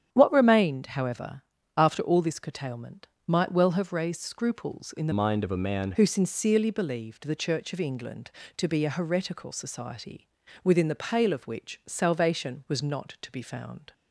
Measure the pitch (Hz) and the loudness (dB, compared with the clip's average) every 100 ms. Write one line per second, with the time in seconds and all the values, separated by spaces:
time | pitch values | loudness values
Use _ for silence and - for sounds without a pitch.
0 | _ 240 277 285 233 220 180 131 - 143 | _ 6 6 8 8 6 4 -2 -6 -4
1 | 127 120 - 135 _ _ _ - 156 - | -4 -4 -10 -12 _ _ _ 4 4 4
2 | - 175 165 - - - 135 120 120 - | 2 2 2 -6 -12 -8 -8 -8 -12 -18
3 | - _ - 170 185 180 180 175 185 170 | -20 _ 0 2 4 4 4 4 -2 -2
4 | 165 170 - - 233 226 - - - - | -4 -4 -10 -4 -4 -2 -8 -10 -14 -4
5 | 156 101 104 107 98 92 98 98 95 95 | -2 2 2 2 0 -2 0 -2 -2 4
6 | 208 - 180 - 220 214 220 208 165 120 | 4 4 -2 0 2 2 0 -2 -4 -6
7 | 110 - 147 156 - 160 - 180 156 131 | -8 -12 -8 -4 -2 -2 -4 -6 -4 -4
8 | 117 113 117 - - - 170 156 151 139 | -8 -12 -16 -20 -16 -6 -2 0 0 -2
9 | 160 180 - - 127 - 131 - 120 117 | -2 -2 -2 -10 -10 -10 -10 -10 -10 -12
10 | - - _ _ - - 185 175 160 143 | -14 -18 _ _ -20 -4 4 4 4 -2
11 | - 233 226 143 - 113 - - - - | -2 2 2 0 -6 -10 -10 -18 -12 0
12 | 175 165 165 170 135 127 - 135 143 143 | 0 4 2 0 -6 -10 -4 -2 -2 -6
13 | - - - 131 117 123 120 123 151 _ | -10 -18 -12 -12 -10 -10 -10 -14 -18 _
14 | _ | _